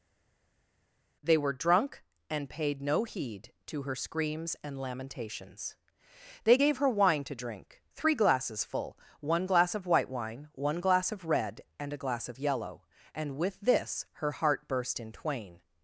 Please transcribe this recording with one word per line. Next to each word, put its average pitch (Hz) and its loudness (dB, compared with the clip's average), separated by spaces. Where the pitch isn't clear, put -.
They 160 6
were 143 0
drunk, 175 2
and 147 -4
paid 147 -2
no 147 2
heed 120 -8
to 147 -6
her 131 -4
screams 156 -4
and 139 -6
lamentations. 127 -8
They 233 8
gave 277 4
her 277 2
wine 190 4
to 143 -6
drink, 117 -10
three 311 0
glasses 139 2
full, 92 -4
one 165 0
glass 180 4
of 180 -6
white 156 4
wine, 120 -6
one 147 -2
glass 185 2
of 190 -8
red, 120 0
and 143 -6
a 143 -8
glass 123 -4
of 117 -12
yellow, 117 -2
and 147 -4
with 175 -4
this - 0
her 147 -4
heart 147 0
burst 127 -2
in 113 -8
twain. 107 -6